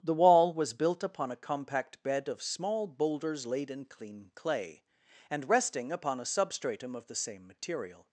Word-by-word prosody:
The 165 -1 +1
wall 175 0 +10
was 155 -7 -1
built 170 +9 +1
upon 190 -8 -3
a 125 - -6
compact 140 -1 -4
bed 135 +1 -1
of - - -5
small 210 +4 -2
boulders 150 -1 -2
laid 130 +4 -3
in 135 0 -9
clean 105 -5 -16
clay, - - -4 0.5
and 145 -2 -5
resting 240 - +3
upon 140 -7 -3
a - - -10
substratum 190 -10 -1
of 120 - -11
the - - -9
same 95 -2 -4
material. 90 - -8
145 Hz, 175 wpm, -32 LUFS, 125-170 Hz, 0.5 s, wall